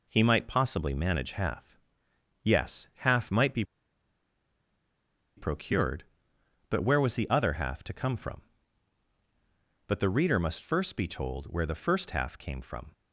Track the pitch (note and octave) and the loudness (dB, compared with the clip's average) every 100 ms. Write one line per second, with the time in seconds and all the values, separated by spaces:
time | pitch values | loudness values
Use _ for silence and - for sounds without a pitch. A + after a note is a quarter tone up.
0 | _ A2 A2+ A2+ - B2+ C3 F#2+ D2+ C2+ | _ 4 6 4 2 0 0 0 0 0
1 | F2 E2 B1+ - F2 - - _ _ _ | 0 0 -2 -2 -4 -4 -16 _ _ _
2 | _ _ _ _ A2 F#2+ B1+ - - _ | _ _ _ _ 2 2 2 -6 -8 _
3 | C3 B2 - G2+ C#3 C3 G2 _ _ _ | 0 0 2 2 2 0 -6 _ _ _
4 | _ _ _ _ _ _ _ _ _ _ | _ _ _ _ _ _ _ _ _ _
5 | _ _ _ - E2 D2 - G2 C2+ C2+ | _ _ _ -8 -6 -4 -2 0 0 -2
6 | - _ _ _ _ _ _ G#2 G#2 D3 | -12 _ _ _ _ _ _ 0 2 4
7 | C3 - G#2 C#3 A2 C#2+ C2+ C2 - - | 2 0 2 2 2 0 -4 -6 -10 -4
8 | C3 A#2+ - - _ _ _ _ _ _ | -4 -4 -6 -10 _ _ _ _ _ _
9 | _ _ _ _ _ _ _ _ - G2+ | _ _ _ _ _ _ _ _ -6 0
10 | G2 A2 F3 G#2+ E2 - - E3+ F#3 - | 2 2 2 2 2 -2 -2 0 0 -2
11 | F#2 - C2 C2 - E2+ D#2 D#2+ - F#3 | -4 -2 -4 -4 -4 -2 -2 -2 0 -2
12 | - D2 B1+ - - C2 - A#1+ D2 _ | -2 -4 -4 -8 -10 -10 -10 -12 -14 _
13 | _ | _